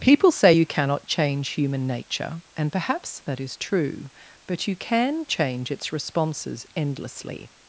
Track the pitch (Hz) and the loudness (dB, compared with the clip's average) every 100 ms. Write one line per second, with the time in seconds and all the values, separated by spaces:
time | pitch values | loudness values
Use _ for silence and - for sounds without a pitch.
0 | 247 285 381 - 196 165 160 - 139 143 | 8 8 6 8 6 8 4 2 0 -2
1 | - - 143 139 139 - 139 135 131 120 | -2 0 0 0 -4 -2 -2 0 -2 -4
2 | - - - 165 - - 151 185 165 320 | -6 -6 -6 -8 -10 -4 -2 -2 -2 -4
3 | - - - 131 135 - - 190 147 95 | -6 -10 -8 -6 -6 -8 -2 0 0 -4
4 | 135 - - - - 180 - 185 - 233 | -12 -16 -20 -20 -8 -4 -4 -4 -2 0
5 | 254 311 311 - 139 123 123 135 - 151 | 0 -2 -4 -2 -2 -2 -6 -6 -6 -8
6 | - 170 160 151 - 120 - - 147 131 | -4 -2 -2 -4 -8 -10 -8 -4 -4 -4
7 | - - - - - _ | -8 -10 -12 -12 -14 _